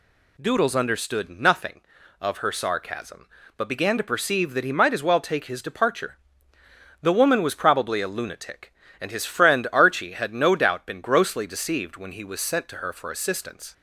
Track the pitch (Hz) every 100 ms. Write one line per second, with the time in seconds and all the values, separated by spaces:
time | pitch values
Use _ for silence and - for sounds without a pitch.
0 | _ _ _ _ 165 247 139 127 123 110
1 | - 113 90 87 156 175 - - _ _
2 | - _ 101 - 107 - 98 87 - -
3 | - - - - - _ 107 127 180 233
4 | - 120 - 196 170 127 127 143 269 226
5 | 151 175 - 151 - 123 156 - - -
6 | - - _ _ _ _ _ - - _
7 | 156 190 277 247 156 - 160 135 110 110
8 | 98 104 113 82 - - - _ - -
9 | 101 110 - - 170 135 117 127 175 -
10 | 87 92 110 113 156 185 110 87 - 95
11 | 101 143 190 123 101 92 - 165 87 90
12 | 95 95 98 95 - 165 - 95 90 -
13 | 82 80 - 180 - - - _